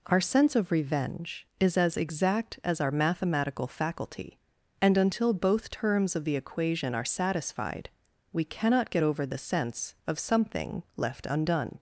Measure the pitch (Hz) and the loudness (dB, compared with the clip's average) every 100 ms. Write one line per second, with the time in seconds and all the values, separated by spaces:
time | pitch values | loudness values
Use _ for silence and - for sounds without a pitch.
0 | - 185 - 262 294 240 185 165 139 147 | 4 2 4 4 6 4 2 0 2 0
1 | 127 - 170 - _ _ 190 180 175 - | -2 -6 -10 -14 _ _ 2 4 2 0
2 | 151 156 185 208 - - 180 165 143 147 | -4 0 0 0 -4 -6 -4 -2 0 2
3 | 156 180 180 151 143 131 123 - 160 - | 0 0 0 0 -2 -4 -6 -4 -4 -4
4 | - - - _ _ _ _ _ 196 190 | -8 -8 -12 _ _ _ _ _ 4 6
5 | 190 - 233 190 190 220 - - 214 208 | 4 2 0 2 2 2 -2 -4 0 2
6 | 190 170 151 139 - - 165 165 131 117 | 0 0 -2 -2 -4 -2 -2 0 -2 -2
7 | 120 - 185 180 - - 95 - - _ | -4 -2 -2 -2 -4 -6 -6 -6 -10 _
8 | _ _ _ 170 160 - 220 254 233 170 | _ _ _ -4 -4 0 2 2 2 0
9 | 156 151 139 135 - 175 117 - - _ | 2 0 -4 -6 -4 -2 -2 -6 -12 _
10 | - 156 - 226 220 - 76 - - - | -6 -6 0 2 2 -4 -6 -8 -10 -6
11 | 123 127 - 151 156 165 120 - | -6 -6 -4 -2 0 0 -2 -8